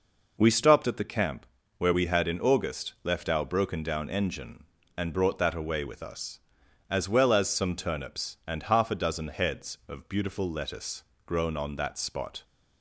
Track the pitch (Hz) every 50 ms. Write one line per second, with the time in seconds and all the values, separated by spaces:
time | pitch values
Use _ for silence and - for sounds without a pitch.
0 | _ _ _ _ _ _ _ - 107 113 110 - - 151 151 147 - 123 110 -
1 | 101 - - 110 98 78 65 - - _ _ _ _ _ _ _ 87 90 87 90
2 | 90 82 87 87 85 85 85 87 - 127 135 120 98 76 - - - - - _
3 | _ 87 87 - - - 80 78 73 69 87 95 98 - - 80 78 80 78 76
4 | 76 - 87 101 101 90 76 76 64 58 55 - - _ _ _ _ _ _ -
5 | 87 85 73 92 92 92 - - 87 85 80 85 78 78 80 76 73 64 55 -
6 | - - - - - - - - _ _ _ _ _ _ _ _ _ _ 98 95
7 | 87 92 107 127 135 123 113 101 98 - - - 98 92 87 87 - 87 80 73
8 | 67 60 - - - - - _ _ - 80 80 - - 113 113 110 - 110 85
9 | 87 82 - 85 78 76 - - 92 80 69 64 - - - _ _ - 73 69
10 | - _ 95 101 98 98 - - 95 90 80 78 71 - - - - - - -
11 | _ _ _ _ _ - 85 82 82 82 78 76 73 73 73 71 73 67 - -
12 | - - _ 69 62 - - - - _ _ _ _ _ _ _